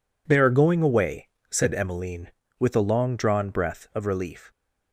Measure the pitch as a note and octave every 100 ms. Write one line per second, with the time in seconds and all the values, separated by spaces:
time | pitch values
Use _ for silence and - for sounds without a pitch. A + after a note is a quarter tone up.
0 | _ _ - C#3+ C3+ B2+ D#3 E3+ D#3 A#2
1 | E2+ - _ _ _ - B2 - F#2+ F2+
2 | F2+ F2 F2 _ _ _ B2 A#2 G2+ A2+
3 | B2+ A#2+ A2+ G#2 G2+ G2 F2 - - A2
4 | G2+ F#2+ F2 D#2 - _ _ _ _